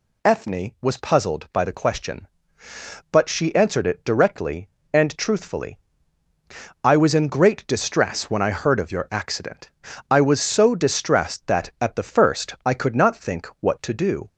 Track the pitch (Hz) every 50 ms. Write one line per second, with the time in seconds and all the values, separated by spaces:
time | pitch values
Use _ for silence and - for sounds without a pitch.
0 | _ _ _ _ _ 202 220 214 - 107 95 90 92 113 _ _ - 131 131 -
1 | - - 160 139 98 95 78 73 - _ - 92 90 92 - - - 123 - -
2 | - - 64 - - _ _ _ _ _ _ _ - - - - - - - -
3 | _ _ - 160 - - - - 165 160 - - 214 214 - 131 90 90 87 _
4 | _ - 113 117 165 202 - - 87 73 73 85 98 _ _ _ _ _ - 151
5 | 156 147 - - - - 220 185 - - - 80 60 - - _ _ _ _ _
6 | _ _ _ _ _ _ _ _ _ _ - - - - _ _ - 127 147 156
7 | 156 156 143 156 156 139 - 135 170 214 220 - - - 127 110 - - - 165
8 | 120 - - - - - 110 104 98 104 98 - - 151 135 107 85 80 95 87
9 | - - 104 104 - - - - - - - _ - _ _ _ _ - - -
10 | - _ 135 143 143 139 147 131 - - - - 214 240 247 175 156 135 - -
11 | - - 147 101 80 - - - _ - 104 87 - - _ _ 120 117 _ -
12 | 104 - - 226 196 87 69 - - - - _ _ 123 131 - - 127 113 127
13 | 175 233 220 - - - 92 85 - - _ _ - 95 78 _ - - 117 113
14 | 180 202 120 71 - - _